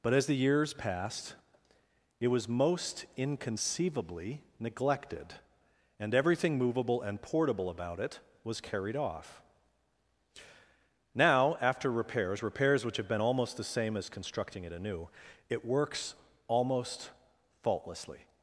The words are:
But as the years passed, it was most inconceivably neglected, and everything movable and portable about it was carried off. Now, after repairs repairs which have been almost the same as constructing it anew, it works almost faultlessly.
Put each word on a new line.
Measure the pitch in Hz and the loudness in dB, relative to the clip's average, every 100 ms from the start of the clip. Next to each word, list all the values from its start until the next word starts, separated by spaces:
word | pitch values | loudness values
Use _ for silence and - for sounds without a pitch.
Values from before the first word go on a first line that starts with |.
But | 117 | 6
as | 135 | 4
the | 131 | 4
years | 139 131 143 151 | 4 6 4 2
passed, | - 110 90 104 - - - _ _ _ _ _ _ _ _ | -2 -4 -2 -4 -6 -10 -16 _ _ _ _ _ _ _ _
it | 123 | 2
was | 123 104 | 2 0
most | 120 147 175 - - - - | 2 4 2 -4 -8 -12 -4
inconceivably | 135 143 - 107 - - 180 143 85 87 92 147 - _ | -2 -2 -4 -2 -4 0 -2 -2 -6 -8 -8 -10 -14 _
neglected, | 113 - 135 139 - 82 - - _ _ _ _ _ _ | -8 0 2 2 -2 -10 -10 -18 _ _ _ _ _ _
and | 107 | 2
everything | 123 156 170 175 139 | 4 4 4 2 2
movable | 123 120 120 120 | 2 2 0 0
and | 104 101 | -2 -6
portable | - 160 156 101 92 | -2 2 2 2 -2
about | 85 87 85 | -4 -6 -4
it | 135 - _ _ | -6 -6 _ _
was | 113 110 | -8 -8
carried | - 104 98 127 | -4 -4 -2 -2
off. | 127 80 - - _ _ _ _ _ _ _ _ _ - - - - _ _ _ _ | -4 -6 -14 -20 _ _ _ _ _ _ _ _ _ -20 -20 -20 -20 _ _ _ _
Now, | 117 160 131 139 165 | 4 6 8 6 4
after | 127 131 139 | 0 2 0
repairs | 117 113 120 92 104 | 0 0 0 0 -2
repairs | 110 - 139 139 | -4 2 4 4
which | 117 107 | 0 -4
have | 101 | -2
been | 110 | 2
almost | 113 127 120 - | 2 2 0 -4
the | |
same | 107 123 110 104 | -4 -2 -2 -2
as | - | -6
constructing | - - - 101 98 | -10 -8 -6 -6 -8
it | 87 | -10
anew, | 85 104 87 82 - - - _ | -6 -6 -6 -8 -16 -20 -20 _
it | 117 | -4
works | 117 135 147 - - - - _ - | 0 0 0 -4 -8 -12 -20 _ 0
almost | 117 127 127 120 - - - _ _ _ _ | 0 2 0 -2 -10 -14 -18 _ _ _ _
faultlessly. | 117 90 - 85 - - - _ | -2 0 -4 -12 -12 -16 -18 _